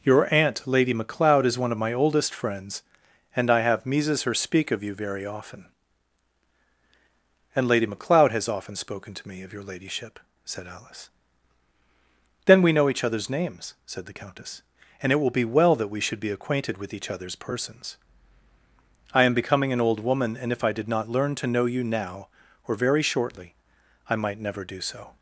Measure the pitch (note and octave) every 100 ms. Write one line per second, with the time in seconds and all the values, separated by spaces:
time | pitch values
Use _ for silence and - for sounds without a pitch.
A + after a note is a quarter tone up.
0 | - C3 F3 D#3 D#3 A2+ C3 C3 B2+ A2+
1 | A2+ - D#3+ C#3+ B2+ A#2 B2 A2 A2 A#2+
2 | D3+ D3 C#3+ - A2+ G2 G2 - _ _
3 | _ _ _ - A#2+ A#2 A#2 A2 B2+ C#3+
4 | D3 C#3+ B2+ A2+ - D#3+ D3+ G#2 G#2 G2+
5 | G#2 G2 G2+ G#2 - G#2 F2+ _ _ _
6 | _ _ _ _ _ _ _ _ _ _
7 | _ _ _ _ _ - B2 A#2 A2 G2
8 | - E3 C#3 A2 A2 G2+ - G2 - G2+
9 | - F#2+ G2 F#2 F#2+ G2+ G2 F#2 F#2+ -
10 | A2+ - _ _ - - F2+ F2+ A#2 -
11 | - _ _ _ _ _ _ _ _ _
12 | _ _ _ _ - F#3+ F3 D#3 C#3+ B2+
13 | A#2+ A2 G2+ C#3 E3+ F2 - - - -
14 | F2+ - G2+ - - - _ _ _ _
15 | C3 D3 C3+ B2+ A2+ C3+ F3 C#3 G#2 G#2+
16 | - G#2+ G#2 G2+ - C#3 C#3 G2 G2+ G2+
17 | - F#2 F#2 - - B2 - - - -
18 | _ _ _ _ _ _ _ _ _ _
19 | _ C3 B2+ A#2+ - C#3+ C3+ B2 A#2 A2
20 | A2+ C3+ A#2 A#2 B2 A#2+ A2+ G#2+ A2 A2+
21 | A2 B2+ C#3+ C#3+ B2+ A#2+ B2 B2+ A#2 A2
22 | F#2 F#2+ F#2+ _ _ _ - G#2+ B2 D3+
23 | D3+ C3+ A#2+ - F2+ _ _ _ _ _
24 | - A2 G#2+ G#2 G#2 G2+ F2+ F#2+ - -
25 | - _